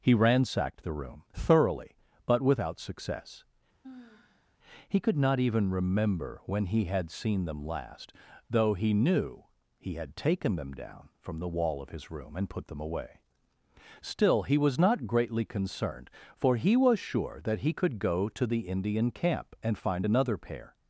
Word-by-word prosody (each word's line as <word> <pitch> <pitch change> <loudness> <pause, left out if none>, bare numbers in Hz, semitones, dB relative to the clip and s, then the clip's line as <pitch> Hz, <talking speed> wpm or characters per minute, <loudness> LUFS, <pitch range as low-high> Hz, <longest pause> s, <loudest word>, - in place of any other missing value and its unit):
He 125 - +7
ransacked 120 +3 +3
the - - -5
room 70 -4 -9
thoroughly, - - +3 0.3
but 120 0 +4
without 135 +1 +2
success. - - -9 1.5
He 195 - +2
could 225 -8 +1
not 135 -1 +3
even 115 -6 +2
remember 95 0 -1
when 100 +1 -1
he 110 +3 +1
had 90 -3 -2
seen 100 -1 -2
them 75 -2 -7
last, 80 +2 -8 0.4
though 110 -2 +3
he 110 +3 +1
knew 120 - +1 0.3
he 95 - -7
had 80 -2 -9
taken 155 - 0
them 70 -4 -7
down 65 - -14
from 80 - -9
the 90 +2 -4
wall 85 -4 -2
of 70 - -14
his - - -12
room 75 +1 -11
and 95 0 -3
put - - -9
them 75 - -10
away. 80 +2 -7 0.8
Still, - - +3
he 145 +2 +2
was 145 -3 +2
not 200 +8 +4
greatly 120 -1 +1
concerned, 95 -2 -5 0.3
for 130 -2 +3
he 195 - +4
was 250 -4 +6
sure - - -4
that 110 -1 -1
he 155 - +1
could 170 - -1
go 95 +2 0
to 125 - -2
the 115 0 0
Indian 105 +5 -1
camp 175 -2 -2
and 110 -3 -1
find 95 +2 -2
another 115 0 +2
pair. - - -13
110 Hz, 170 wpm, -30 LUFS, 90-125 Hz, 1.5 s, He